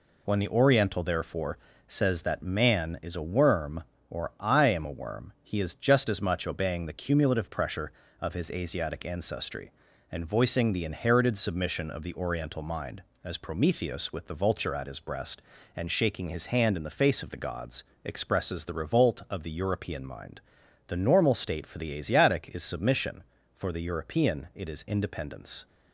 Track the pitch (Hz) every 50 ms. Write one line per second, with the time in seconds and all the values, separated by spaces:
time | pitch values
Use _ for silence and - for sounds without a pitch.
0 | _ _ _ _ _ - 104 101 101 - - 117 131 143 131 110 101 95 - 92
1 | 87 90 85 82 80 - - 82 78 73 80 - _ - _ _ _ _ - -
2 | 107 95 90 82 - 87 80 - 76 92 95 104 123 123 110 90 80 82 82 -
3 | - 87 85 87 78 82 92 123 147 143 107 85 76 73 76 82 80 _ _ _
4 | _ _ - 85 82 - _ _ 98 107 123 147 147 123 95 82 78 73 71 60
5 | 60 57 52 53 60 - - _ _ - - 104 95 87 - _ - 135 139 131
6 | - - 104 - 104 95 87 - - 87 73 78 95 92 90 85 85 78 - -
7 | - - 143 147 147 131 127 117 98 - - - 82 76 - 82 78 73 _ _
8 | _ _ _ _ - 87 - 90 82 - - 90 90 85 - 87 82 78 73 -
9 | - 82 87 87 85 - 73 60 - - - 52 50 - _ _ _ _ _ _
10 | _ _ - 85 85 80 98 113 123 120 - 131 117 113 95 90 82 78 78 -
11 | - 117 117 123 123 123 110 98 - 101 85 90 92 85 - - 80 76 - 76
12 | 80 87 - - 90 87 87 82 80 73 - 80 76 78 82 80 71 64 55 -
13 | - _ _ _ - 90 85 - - - 80 85 127 185 180 - - 73 64 -
14 | - - - 78 - - 82 76 95 107 110 - - 85 69 71 67 67 69 -
15 | _ - 71 65 67 - - - _ - - - - _ _ 87 87 85 - -
16 | 117 107 - - 92 82 82 87 - - 120 123 117 110 101 85 78 76 - -
17 | 139 143 135 - - 69 - 65 - 67 60 60 60 60 - - - _ _ _
18 | _ - - - - - 101 90 - - 95 85 - - 78 80 78 78 - 117
19 | 127 120 113 - - _ 101 87 78 85 78 82 95 95 92 - - - 80 69
20 | 67 65 64 55 50 50 - - _ _ _ _ _ _ _ _ _ - 90 90
21 | 92 117 160 196 170 143 123 - - - 82 78 71 - - 85 80 78 71 76
22 | 71 - 113 147 - - 92 80 - - - 87 - - 90 78 90 120 135 -
23 | - - - - - _ _ _ _ _ _ - - 92 82 85 85 85 87 80
24 | - - - 160 156 113 80 71 69 - _ - 95 80 76 - - - 104 104
25 | 98 - - - 78 71 60 50 - - - - - _ _ _ _ _